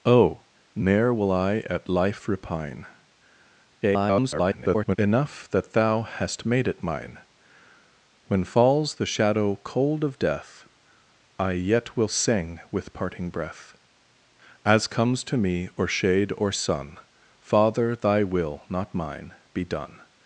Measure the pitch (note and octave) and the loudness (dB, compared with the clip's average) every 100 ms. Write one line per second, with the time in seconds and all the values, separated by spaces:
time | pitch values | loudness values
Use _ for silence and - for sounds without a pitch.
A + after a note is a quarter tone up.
0 | A#2+ B2 F2 D#2+ _ _ _ - F#2 G2+ | 6 6 6 2 _ _ _ -2 2 4
1 | B2 A#2 G2 F#2 F#2+ G#2+ - F2 - F2+ | 2 2 0 2 0 -2 -4 -6 -2 0
2 | F#2+ - - F#2+ - E2 D2+ B1 G#2 - | 0 -2 -6 -6 -4 -8 -8 -12 -18 -20
3 | _ _ _ _ _ _ _ _ G#2 G2+ | _ _ _ _ _ _ _ _ 0 2
4 | G2+ G2 C3 - F2+ - - G#2+ G#2 F#2+ | 2 2 0 0 0 0 0 0 0 2
5 | G2+ A#2 D3 - - G2 - A#2 A2 A2 | 2 2 0 -8 -2 -2 0 0 2 0
6 | A2 - F#2 - A#2 B2 A2+ - F2 C#2+ | -4 -6 -6 -4 -2 0 0 -4 -6 -6
7 | A#1 - - _ _ - - - _ _ | -10 -18 -20 _ _ -20 -20 -20 _ _
8 | _ _ _ G2 F2+ A#2+ B2 D3 D3+ - | _ _ _ 0 2 4 4 4 -2 -4
9 | - - G#2+ G#2+ G#2 G2 - B2+ C#3+ D#3 | -6 0 0 2 0 -4 -6 -2 -2 0
10 | D3+ C3 E2+ D2 - - - _ _ _ | -4 -2 -2 -2 -8 -20 -20 _ _ _
11 | _ _ _ - F#2+ F2+ F2+ A#2 - - | _ _ _ -4 -2 -2 0 0 0 -2
12 | G#2+ - - A2 E2+ E2+ - G2 - - | -2 0 0 0 -2 -10 -6 -6 -6 -8
13 | F#2 - F2 E2+ D#2+ - - - _ _ | -8 -6 -8 -6 -8 -12 -20 -20 _ _
14 | _ _ _ _ - - G#2+ A2 - - | _ _ _ _ -20 -2 4 4 2 0
15 | A#2 B2+ - C3 F#2+ F2+ F#2 - F#2 - | 0 0 -2 0 0 0 -4 -4 -4 0
16 | F#2+ F#2 G2+ - G2+ - - D#2 C#2+ E2 | 2 2 0 -2 -2 -2 -2 -4 -4 -18
17 | _ _ _ _ - G#2+ A2 A2+ A#2 A#2+ | _ _ _ _ 2 4 4 2 -2 0
18 | G#2 G#2 G2+ F2+ D#2 D2 - F2+ G2+ F2+ | 2 2 2 0 -2 -6 -8 -6 -4 -6
19 | D#2+ C#2 D#2 - _ F#2+ F2+ D#2+ C#2 - | -6 -8 -14 -20 _ -8 -6 -6 -8 -16
20 | - _ | -20 _